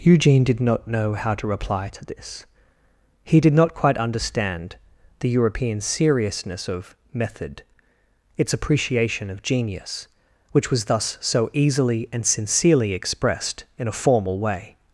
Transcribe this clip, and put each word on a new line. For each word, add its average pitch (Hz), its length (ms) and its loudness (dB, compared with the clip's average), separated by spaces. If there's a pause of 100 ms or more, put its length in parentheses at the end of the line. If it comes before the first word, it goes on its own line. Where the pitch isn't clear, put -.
Eugene 151 400 8
did 123 160 2
not 120 280 0
know 107 260 -2
how 104 220 -2
to - 100 -10
reply 98 440 -4
to - 140 -16
this. - 420 -14 (760)
He 160 180 6
did 156 120 6
not 160 220 4
quite 139 240 0
understand 104 760 -4 (440)
the 127 80 -2
European 117 540 0
seriousness 107 880 -2
of 90 260 -8 (160)
method, 113 520 -8 (760)
its - 160 0
appreciation 117 760 -2
of 95 120 -12
genius, 117 680 -4 (440)
which - 180 2
was 117 160 -2
thus - 340 -2
so - 320 -2
easily 127 600 0
and 117 120 -4
sincerely 113 680 2
expressed - 720 -4 (120)
in 120 100 -4
a 107 40 -4
formal 98 480 2
way. 101 380 -6 (160)